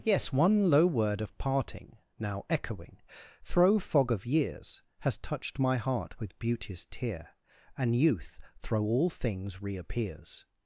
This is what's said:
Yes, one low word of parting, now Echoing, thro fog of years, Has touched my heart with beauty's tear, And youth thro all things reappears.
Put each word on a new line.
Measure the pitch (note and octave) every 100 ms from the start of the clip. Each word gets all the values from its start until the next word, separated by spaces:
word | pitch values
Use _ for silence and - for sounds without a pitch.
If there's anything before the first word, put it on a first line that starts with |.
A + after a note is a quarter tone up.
Yes, | A3 F#3 -
one | C3 F3+ G#3+ G3
low | D3 F3+
word | C3+ G#2+ G#2
of | G#2+ _
parting, | C3+ C3+ - - - - _ _
now | G#2+ G2+ -
Echoing, | E3 - F#2 F2 - - - - -
thro | - F3 F#3 G#3+
fog | - D3 B2
of | G#2
years, | A#2 D#3 G#2+ D2+ - - _ _
Has | C#3 -
touched | - D3 - -
my | C3 B2+
heart | B2+ B2 F2 -
with | G#2+ -
beauty's | A2+ A#2+ - F2+ -
tear, | - B2 E2 - _ _ _ _ -
And | A#2+
youth | A#2+ D#3 A2 - - - -
thro | - G#2+
all | G#2+ B2 E3+
things | - A#2+ F#2+ F#2+ F#2
reappears. | G2+ F#2+ F2 A#2 G#2 D#2 - - - _